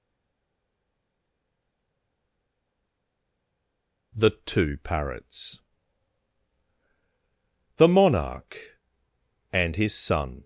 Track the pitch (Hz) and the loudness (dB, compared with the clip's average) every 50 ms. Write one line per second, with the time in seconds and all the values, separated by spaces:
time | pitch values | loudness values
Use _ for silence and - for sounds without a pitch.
0 | _ _ _ _ _ _ _ _ _ _ _ _ _ _ _ _ _ _ _ _ | _ _ _ _ _ _ _ _ _ _ _ _ _ _ _ _ _ _ _ _
1 | _ _ _ _ _ _ _ _ _ _ _ _ _ _ _ _ _ _ _ _ | _ _ _ _ _ _ _ _ _ _ _ _ _ _ _ _ _ _ _ _
2 | _ _ _ _ _ _ _ _ _ _ _ _ _ _ _ _ _ _ _ _ | _ _ _ _ _ _ _ _ _ _ _ _ _ _ _ _ _ _ _ _
3 | _ _ _ _ _ _ _ _ _ _ _ _ _ _ _ _ _ _ _ _ | _ _ _ _ _ _ _ _ _ _ _ _ _ _ _ _ _ _ _ _
4 | _ _ - 117 110 107 - _ _ - - 110 87 76 73 - _ - 87 76 | _ _ -2 0 0 0 0 _ _ -4 0 0 0 0 -4 -8 _ -6 -4 -4
5 | 73 67 62 55 - _ - - - - - - _ _ _ _ _ _ _ _ | -4 -6 -8 -12 -16 _ -12 -10 -10 -10 -10 -14 _ _ _ _ _ _ _ _
6 | _ _ _ _ _ _ _ _ _ _ _ _ _ _ _ _ _ _ _ _ | _ _ _ _ _ _ _ _ _ _ _ _ _ _ _ _ _ _ _ _
7 | _ _ _ _ _ _ _ _ _ _ _ _ _ _ _ - 156 175 180 196 | _ _ _ _ _ _ _ _ _ _ _ _ _ _ _ 4 4 6 6 6
8 | 196 180 123 85 71 64 62 67 - _ - - - - _ _ _ _ _ _ | 6 6 4 2 -2 -4 -10 -12 -16 _ -20 -20 -20 -20 _ _ _ _ _ _
9 | _ _ _ _ _ _ _ _ _ _ - 92 87 85 80 101 107 104 - - | _ _ _ _ _ _ _ _ _ _ -2 -2 -2 0 0 -2 -2 -2 0 -4
10 | - - 95 78 71 65 64 65 - | -2 0 -2 -2 -2 -6 -10 -16 -18